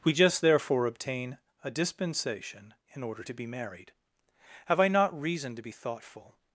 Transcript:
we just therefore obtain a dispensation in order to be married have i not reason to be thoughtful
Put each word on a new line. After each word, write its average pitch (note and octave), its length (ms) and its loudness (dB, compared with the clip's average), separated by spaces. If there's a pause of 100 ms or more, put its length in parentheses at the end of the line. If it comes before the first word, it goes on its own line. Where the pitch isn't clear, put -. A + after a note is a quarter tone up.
we D#3+ 100 4
just F3 300 4
therefore C#3+ 440 4
obtain B2+ 520 -6 (260)
a C#3 60 -6
dispensation B2 1040 -6 (200)
in C3+ 100 -10
order A2 200 -10
to B2 120 -10
be A#2+ 140 -10
married A2+ 460 -10 (760)
have F3 120 4
i F#3+ 80 6
not F#3+ 320 2
reason C#3+ 360 -4
to A2+ 60 -8
be A#2 100 -12
thoughtful A2 680 -12 (180)